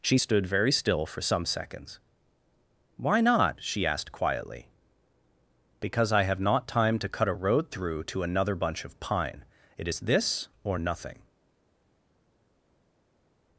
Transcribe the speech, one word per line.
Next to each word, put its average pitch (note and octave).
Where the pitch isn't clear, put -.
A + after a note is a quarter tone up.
She -
stood G#2
very G2+
still D#2
for -
some F2
seconds. -
"Why D#3+
not?" A3
she F#2+
asked D2+
quietly. B1
"Because A2
I G2+
have F#2+
not G#2+
time A2+
to G2
cut -
a F#2
road G#2
through E2
to F#2
another F#2+
bunch F2
of D#2+
pine. E2
It E2+
is E2
this C3+
or F#2+
nothing." E2+